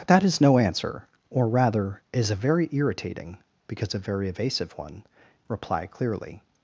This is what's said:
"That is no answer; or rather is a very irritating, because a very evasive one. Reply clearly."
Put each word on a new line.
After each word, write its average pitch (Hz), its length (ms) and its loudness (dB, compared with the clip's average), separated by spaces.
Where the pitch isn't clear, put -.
"That 185 160 8
is 190 180 2
no 139 160 8
answer; - 500 0
or 127 180 2
rather 110 540 2
is 113 200 0
a 104 40 0
very 151 360 0
irritating, 95 680 -4
because - 260 -6
a 104 60 -4
very 98 300 -4
evasive 101 480 -6
one. 76 260 -14
Reply 90 380 -6
clearly." 98 560 -6